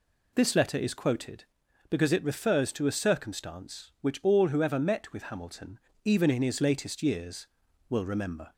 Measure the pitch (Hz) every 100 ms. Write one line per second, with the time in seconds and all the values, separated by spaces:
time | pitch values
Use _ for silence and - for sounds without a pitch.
0 | _ _ _ - 247 180 139 139 120 -
1 | 147 120 - - _ _ _ _ _ 156
2 | 156 165 147 - 226 165 127 - 143 -
3 | 214 180 - 95 98 85 98 - - _
4 | 139 135 190 202 180 147 156 135 160 220
5 | - 104 - 98 87 - - 101 _ _
6 | 214 208 165 123 127 120 143 147 - -
7 | 151 92 87 - - _ _ _ _ 120
8 | 92 104 98 80 76